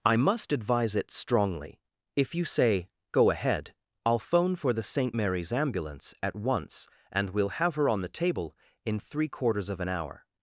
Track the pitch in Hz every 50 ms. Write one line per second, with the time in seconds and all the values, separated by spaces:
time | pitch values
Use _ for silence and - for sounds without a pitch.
0 | _ 110 113 113 131 170 220 220 - - 151 127 107 107 123 120 120 110 104 104
1 | - - - - - - 123 110 101 98 87 76 73 80 - _ _ _ _ _
2 | _ _ _ 143 135 - - 170 170 - - - 131 117 104 92 87 _ _ _
3 | _ _ - 131 120 101 82 82 107 135 104 78 73 - _ _ _ _ _ _
4 | _ 117 120 113 - - - 175 175 185 175 - - 131 113 110 107 - - 147
5 | 127 127 - 113 107 98 92 90 85 80 113 131 151 147 104 92 78 76 73 69
6 | - - - _ - 98 - 104 104 127 127 92 76 - - - - - _ _
7 | _ _ - 98 101 92 92 104 101 98 - - 165 175 147 151 147 131 110 98
8 | 92 87 - - 170 180 147 104 85 78 _ _ _ _ _ _ _ 113 107 107
9 | - - - 147 156 147 - - 135 120 104 104 92 92 98 85 90 90 92 87
10 | 80 71 - - _ _ _ _